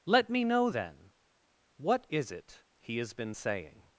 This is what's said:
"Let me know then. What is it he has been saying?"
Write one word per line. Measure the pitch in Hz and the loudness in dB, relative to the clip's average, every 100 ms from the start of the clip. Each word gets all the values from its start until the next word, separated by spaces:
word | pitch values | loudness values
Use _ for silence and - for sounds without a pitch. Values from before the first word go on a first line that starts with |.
"Let | - 240 226 | 4 4 4
me | 247 | 0
know | 233 240 247 | 2 2 2
then. | 123 87 71 95 _ _ _ _ _ _ - | 0 -4 -10 -20 _ _ _ _ _ _ -6
What | 151 247 - | 0 0 0
is | 156 127 | -4 -2
it | 90 - - _ _ | -10 -14 -20 _ _
he | - 117 | -6 -4
has | 117 | -4
been | - 110 | -6 -8
saying?" | 110 117 101 78 - - | -4 -2 -2 -6 -18 -20